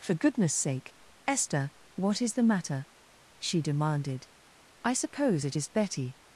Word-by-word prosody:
"For 190 - 0
goodness' 220 - +3
sake, 135 -3 -1 0.3
Esther, 155 - +2 0.2
what 200 +5 +1
is 235 -3 +1
the 235 -2 +5
matter?" 160 -9 0 0.5
she 170 - +1
demanded. 145 -3 -1 0.5
"I 240 +1 +2
suppose 260 - +1
it 145 +2 -2
is 150 -2 -1
Betty!" 155 - -1
165 Hz, 140 wpm, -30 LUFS, 145-225 Hz, 0.5 s, the